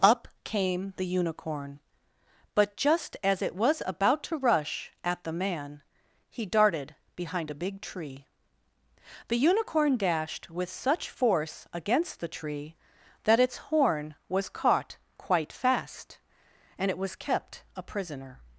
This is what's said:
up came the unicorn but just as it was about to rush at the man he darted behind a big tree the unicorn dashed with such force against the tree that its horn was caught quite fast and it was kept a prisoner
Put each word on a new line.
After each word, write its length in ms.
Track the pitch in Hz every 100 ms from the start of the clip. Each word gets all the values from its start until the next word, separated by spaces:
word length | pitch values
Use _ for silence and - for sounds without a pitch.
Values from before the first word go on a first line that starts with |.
up 240 | 196 247 - _
came 500 | - 214 185 180 196 -
the 80 |
unicorn 720 | 180 180 175 160 165 147 143 143 _ _ _ _ _ _ _
but 200 | - 202
just 400 | - 277 339 - -
as 160 | 196 190
it 120 | 196
was 280 | 175 233 320
about 380 | - 170 196 302
to 140 | - 302
rush 540 | 254 170 147 - - _
at 220 | 175 175
the 80 | 165
man 500 | 165 196 165 143 147 _ _ _ _ _
he 160 | -
darted 520 | 196 220 214 165 135 - _
behind 360 | - 175 180 151
a 100 | 143
big 200 | 180 196
tree 440 | - 180 151 135 _ _ _ _ _ _ _ _ - - -
the 80 |
unicorn 640 | 240 294 403 - 311 294 247
dashed 520 | 185 165 156 - -
with 220 | 165 180
such 400 | - - 349 -
force 580 | - 240 170 160 - -
against 480 | 175 185 262 339 -
the 80 | 165
tree 460 | - 151 147 151 - _ _ - _ -
that 160 | 226
its 160 | 254 -
horn 580 | - 311 240 151 151 - _
was 180 | 190 196
caught 480 | - 254 160 - - _ -
quite 340 | - 175 151
fast 680 | - 254 233 143 - - - _ _ _ _ _ -
and 120 | 190
it 80 | 180
was 180 | 190 -
kept 480 | - 214 - - _ -
a 60 |
prisoner 580 | - 208 180 139 135 127 -